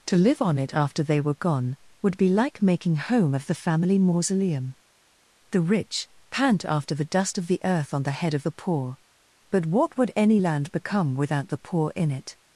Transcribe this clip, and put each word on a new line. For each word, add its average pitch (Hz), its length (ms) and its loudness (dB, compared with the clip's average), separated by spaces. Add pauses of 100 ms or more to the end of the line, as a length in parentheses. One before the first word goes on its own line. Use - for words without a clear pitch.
To 190 100 2
live 220 240 4
on 170 160 2
it 135 160 -4
after 151 300 0
they 147 180 2
were 143 140 0
gone, 135 420 -2 (240)
would 190 160 0
be 185 120 4
like 214 320 0
making 180 360 2
home 160 360 2
of 139 140 -4
the 180 80 -2
family 180 420 0
mausoleum. 175 760 0 (760)
The 190 100 2
rich - 480 -2 (220)
"pant 247 340 2
after 151 300 -2
the 147 100 -2
dust 190 320 -2
of 175 100 -6
the 180 160 0
earth 180 300 0
on 139 100 -2
the 139 160 -4
head 165 140 0
of 143 120 -4
the 160 80 -2
poor," 135 460 -4 (540)
but 185 140 0
what 220 320 0
would 254 180 0
any 214 240 4
land 156 340 0
become 165 440 -2
without 143 340 -2
the 147 100 -6
poor 156 360 -4
in 160 160 -2
it? - 260 -10 (180)